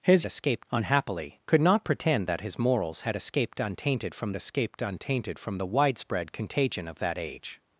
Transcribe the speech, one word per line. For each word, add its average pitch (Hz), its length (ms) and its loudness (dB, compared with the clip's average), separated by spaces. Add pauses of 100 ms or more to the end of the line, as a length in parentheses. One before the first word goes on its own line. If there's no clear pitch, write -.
His 180 240 8
escaped, - 440 -2
unhappily, 101 720 0
could 156 160 4
not 185 220 4
pretend 123 460 0
that - 120 -2
his 98 160 -6
morals 113 440 0
had 110 160 -2
escaped - 420 -2
untainted 110 560 -2
from 104 220 -4
escaped - 440 -4
untainted 107 580 -4
from 98 180 -6
the 92 80 -2
widespread 110 680 0
contagion 107 560 -2
of 82 100 -12
that 85 180 -2
age. - 440 -10 (180)